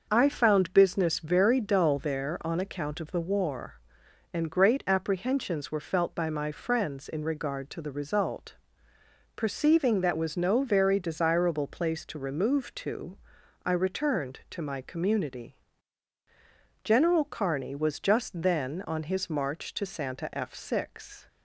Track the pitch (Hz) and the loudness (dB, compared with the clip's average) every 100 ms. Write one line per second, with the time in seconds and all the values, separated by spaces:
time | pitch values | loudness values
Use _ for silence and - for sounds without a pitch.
0 | _ 220 285 - 226 196 180 - 190 196 | _ 4 4 4 4 6 6 6 6 4
1 | 170 - 151 180 202 262 202 196 165 139 | 0 0 0 4 4 2 2 4 4 2
2 | 147 135 139 175 165 165 202 - 147 151 | 0 -2 -2 -4 -2 -2 -2 -4 -4 -4
3 | 151 175 165 202 170 131 - - _ _ | -4 -4 0 0 0 -2 -8 -14 _ _
4 | - _ _ 170 160 180 196 269 - 190 | -20 _ _ -4 -2 4 4 4 0 0
5 | 185 190 254 269 - 156 - 151 - 180 | 0 -2 0 -2 -2 -4 -4 -6 -2 0
6 | 175 - 160 151 151 - - 240 170 139 | 0 -2 -2 -2 -4 -6 -2 0 0 -4
7 | - 156 151 151 147 135 139 - 147 135 | -8 -4 -4 -2 -4 -4 -8 -8 -6 -6
8 | 143 208 160 117 - - _ _ _ _ | -2 0 0 -4 -12 -20 _ _ _ _
9 | _ _ _ - 220 - 294 320 254 208 | _ _ _ -4 -4 2 4 4 4 2
10 | 180 160 160 175 180 233 262 196 190 196 | 2 0 -2 0 2 2 4 4 4 2
11 | 175 160 165 170 175 156 143 - 170 160 | -2 0 2 4 2 0 -4 -2 -2 -2
12 | - 151 135 143 220 277 - - 151 120 | -8 -8 -6 -2 0 0 -2 -8 -6 -6
13 | 156 - - - _ _ 185 180 185 185 | -8 -14 -20 -20 _ _ -2 0 0 0
14 | 302 214 131 135 - - 147 135 - 170 | -2 0 -4 -10 -12 -8 -6 -6 -6 -2
15 | 185 220 147 123 117 _ _ _ _ _ | 0 0 -2 -6 -12 _ _ _ _ _
16 | _ _ _ _ _ _ _ _ - 226 | _ _ _ _ _ _ _ _ 0 2
17 | 339 349 285 - 190 147 131 143 156 - | 4 2 0 -2 -2 -2 -4 -2 -2 0
18 | - 226 - 175 175 170 131 165 - 160 | 0 0 0 -2 0 0 -2 -6 -4 -4
19 | 151 185 - 147 139 160 - - 196 - | -2 -4 -2 -2 -2 -4 -10 -8 -8 -4
20 | 135 127 - - 127 - - 220 - - | -6 -6 -6 -6 -8 -10 -4 -4 -4 -12
21 | - - - _ | -18 -20 -20 _